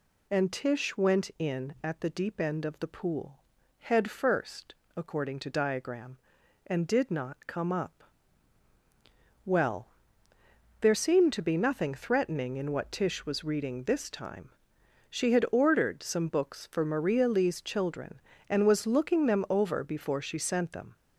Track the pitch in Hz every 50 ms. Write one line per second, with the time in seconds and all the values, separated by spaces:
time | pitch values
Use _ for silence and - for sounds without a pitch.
0 | _ _ _ _ _ _ 202 190 190 185 190 - - 277 285 285 - - - -
1 | 190 190 190 196 185 - - - 165 151 131 131 131 139 - - - 160 160 _
2 | - 165 - - 185 214 - - 170 151 151 156 151 151 151 _ 170 160 - -
3 | - 175 165 135 - - 139 _ _ _ _ _ _ _ _ _ - - 240 226
4 | 202 214 - - - 262 208 127 - - - - - - - _ _ _ _ 170
5 | 165 - - 151 143 139 135 135 - 139 - 151 143 139 135 127 - 127 120 120
6 | 117 127 131 _ _ _ _ _ _ _ _ _ _ - 185 175 170 156 220 247
7 | 262 - 175 156 127 127 143 _ - - - 175 170 175 180 180 135 - _ _
8 | - _ _ _ _ _ _ _ _ _ _ _ _ _ _ _ _ _ _ _
9 | _ - _ _ _ _ _ _ _ 190 185 175 147 123 104 90 113 _ _ _
10 | _ _ _ _ _ _ _ _ _ _ _ _ _ _ _ _ - 220 214 -
11 | - - 339 381 359 311 - - 165 165 165 165 208 269 269 - 175 139 139 -
12 | - - 240 269 - - 160 143 127 127 131 135 139 147 143 139 - - - -
13 | 202 175 - - - 156 143 - - 156 151 147 139 131 123 127 131 - 262 294
14 | - - - - 127 - - 101 - - _ _ _ _ _ _ _ _ _ _
15 | _ _ - - - 240 233 247 - - - 240 277 311 320 247 147 107 90 -
16 | - - - 175 170 160 - 151 143 _ - - - - - 170 160 151 156 156
17 | 151 180 226 254 254 240 226 190 185 180 170 - _ - - 214 190 175 - -
18 | 127 - - - _ - - - _ _ 202 202 202 208 208 202 - 220 233 285
19 | 311 - 359 330 302 247 208 196 190 - 190 196 208 180 151 - 139 143 151 151
20 | - - 139 139 139 - - 156 - - 185 180 175 160 - 90 101 117 - _
21 | _ _ _